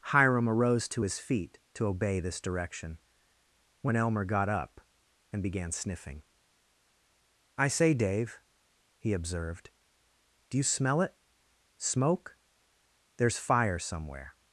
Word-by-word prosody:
Hiram 130 -5 +6
arose 120 +1 +3
to 115 - -2
his 100 -4 -1
feet - - -3 0.2
to 110 - -1
obey 95 -1 -1
this 90 0 -5
direction, 90 -3 -6 0.8
when 115 - +1
Elmer 115 -3 +1
got 100 0 +1
up 105 -2 -3 0.5
and 105 -2 -4
began 95 -4 -4
sniffing. 80 -5 -6 1.3
"I 140 +2 +4
say, 160 +3 +5
Dave," 110 -3 -1 0.6
he 110 - -2
observed, 85 -2 -5 0.8
"do 125 - -3
you 140 - +3
smell 135 +3 +3
it? 190 - 0 0.6
Smoke! 170 +8 +1 0.8
There's 120 -2 +3
fire 110 -8 +3
somewhere!" 75 -6 -8
105 Hz, 120 wpm, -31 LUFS, 90-120 Hz, 1.3 s, Hiram